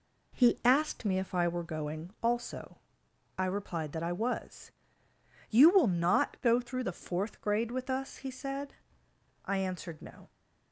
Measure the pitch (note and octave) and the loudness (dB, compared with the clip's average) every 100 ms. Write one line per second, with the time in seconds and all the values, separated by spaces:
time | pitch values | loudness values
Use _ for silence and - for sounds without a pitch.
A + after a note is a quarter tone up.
0 | _ _ _ - A#3+ - B3 C#4 D#4 - | _ _ _ 4 4 6 4 4 0 -6
1 | G3+ F#3 F#3 F3+ F3 F3 E3 D#3 D3+ D#3 | -2 -2 -2 0 0 -2 -4 -4 -4 -6
2 | E3+ - A#3 A#3+ - C3 - - _ _ | -10 -2 0 0 -4 -10 -10 -16 _ _
3 | _ _ _ - F#3 G3 G3 E3+ D#3 D#3+ | _ _ _ -4 -2 -2 -4 -4 -4 -4
4 | E3+ F3 A#3 A3+ - - - _ _ _ | -4 -2 -2 -2 -6 -18 -20 _ _ _
5 | _ _ _ - - A3 D#4 G4 A#3 E3+ | _ _ _ -20 0 6 8 8 4 2
6 | E3+ A3 - - A#3 A#3+ B3 B3+ G#3+ - | 2 2 0 0 2 2 0 -4 -4 -6
7 | - F3+ G#3 - G#3 G#3+ A3+ B3+ B3+ C4 | -4 -2 -2 -4 -2 -2 -2 -4 -2 -4
8 | C4+ - A#3+ - C4+ C#4 C#4+ - _ _ | -4 -8 -10 -6 -6 -6 -8 -12 _ _
9 | _ _ _ _ - G3 F#3+ F3+ - D#3 | _ _ _ _ -4 -2 -2 -4 -8 -10
10 | - - - _ _ _ _ | -12 -14 -20 _ _ _ _